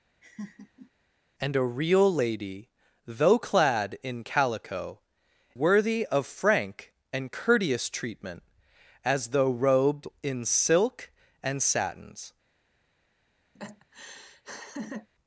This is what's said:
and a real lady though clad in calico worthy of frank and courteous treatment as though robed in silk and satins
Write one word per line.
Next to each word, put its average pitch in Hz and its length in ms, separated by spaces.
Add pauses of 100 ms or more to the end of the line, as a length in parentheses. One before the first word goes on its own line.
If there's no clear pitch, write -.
(1400)
and 139 160
a 135 80
real 165 500
lady 107 560 (360)
though 151 340
clad 117 640
in 123 200
calico 101 760 (520)
worthy 208 540
of 139 200
frank 143 680 (200)
and 135 200
courteous 196 560
treatment 95 540 (640)
as 127 240
though 135 220
robed 135 560 (160)
in 127 220
silk - 680 (320)
and 135 200
satins 87 680 (3000)